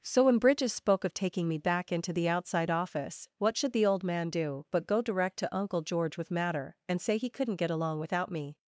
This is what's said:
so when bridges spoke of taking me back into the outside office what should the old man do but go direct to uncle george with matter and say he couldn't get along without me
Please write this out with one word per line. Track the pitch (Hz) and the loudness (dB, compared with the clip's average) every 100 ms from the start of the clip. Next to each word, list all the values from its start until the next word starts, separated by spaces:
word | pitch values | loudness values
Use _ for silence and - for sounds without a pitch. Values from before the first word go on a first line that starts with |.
so | - - | 2 4
when | 262 233 | 6 6
bridges | 247 285 247 | 6 4 0
spoke | - - 190 | 0 2 2
of | 180 | 0
taking | - 190 - 170 | -2 -2 0 0
me | 160 | 0
back | 175 175 - | 0 0 0
into | 170 170 | -4 -2
the | 170 170 | 0 2
outside | 175 - 175 170 | 0 0 -2 0
office | 165 180 151 139 - - _ | 0 -2 -4 -6 -10 -18 _
what | 208 | 0
should | - 277 | 0 -2
the | 233 | 2
old | 208 190 | 4 2
man | 180 175 170 | 0 -2 -2
do | 165 151 139 - | -2 -2 -4 -2
but | 175 165 | -2 0
go | 208 | 0
direct | 233 185 185 - | 0 -2 -2 -2
to | - | -4
uncle | 185 202 175 | -2 -2 -2
george | 160 170 165 - | -2 -2 -2 -4
with | 165 | -4
matter | 170 175 160 135 - - | -2 0 -2 -6 -12 -4
and | 180 | -4
say | - 214 | 0 -2
he | 247 | -2
couldn't | - 262 185 | -4 -4 0
get | 165 | -2
along | 165 160 156 | 0 -2 -4
without | 160 180 185 | -2 -2 -2
me | 165 143 147 _ | -6 -8 -12 _